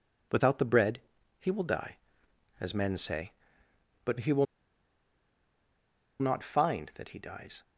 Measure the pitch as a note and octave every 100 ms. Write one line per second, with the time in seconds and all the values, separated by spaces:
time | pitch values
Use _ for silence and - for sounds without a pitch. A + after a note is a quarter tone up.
0 | _ _ _ A#2+ B2+ - B2 A#2+ G#2 A#2+
1 | _ _ _ _ F#3 G#3 E3+ E2 - -
2 | _ _ _ _ _ _ F#2 G2+ G2 F#2
3 | - D#2+ E2 _ _ _ _ _ _ _
4 | - B2 A2+ C#3 C#3 _ _ _ _ _
5 | _ _ _ _ _ _ _ _ _ _
6 | _ - C3+ C3+ - D3 D#3 G2 D#2 -
7 | - F#2+ - F#2 - - _